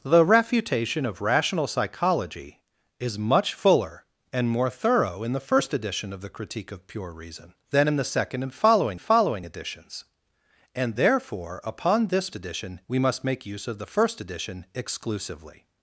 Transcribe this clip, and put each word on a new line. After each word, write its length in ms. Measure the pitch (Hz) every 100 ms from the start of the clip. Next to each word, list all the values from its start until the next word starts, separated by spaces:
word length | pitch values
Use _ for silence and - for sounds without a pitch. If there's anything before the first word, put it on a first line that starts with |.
The 220 | 135 170
refutation 800 | 165 226 226 233 226 120 120 160
of 160 | 131 92
rational 460 | 104 135 - 180 143
psychology 960 | - 104 - 175 165 85 82 71 _ _ _ _ _
is 200 | 123 104
much 340 | 107 151 202
fuller 520 | - 196 156 87 - _ _ _
and 160 | 127 120
more 220 | 117 127
thorough 500 | - 220 247 104 87
in 120 | 113
the 140 | 135 -
first 280 | 262 -
edition 360 | 135 104 - 101
of 100 | 95
the 80 | 95
"Critique 420 | - 104 110 95
of 160 | 95 _
Pure 260 | 110 92
Reason" 400 | 82 82 80 85 _ _
than 180 | 139 147
in 100 | 147
the 140 | 127
second 300 | 131 104 127
and 100 | 131
following 480 | - 214 220 123 87
following 480 | - 226 190 104
editions, 600 | 87 85 76 - - - - _ _ _ _ _ _
and 220 | - 123
therefore 680 | 107 170 262 - 95 85 90
upon 460 | 110 - 170 220 208
this 200 | 190 185
edition 460 | 101 90 82 92 92 -
we 100 | 127
must 240 | 131 -
make 220 | 131 131
use 240 | 101 101 -
of 80 | 104
the 160 | 101
first 260 | - 220 -
edition 460 | 90 85 - 92 -
exclusively. 920 | 127 - - 117 104 - 80 78 - _ _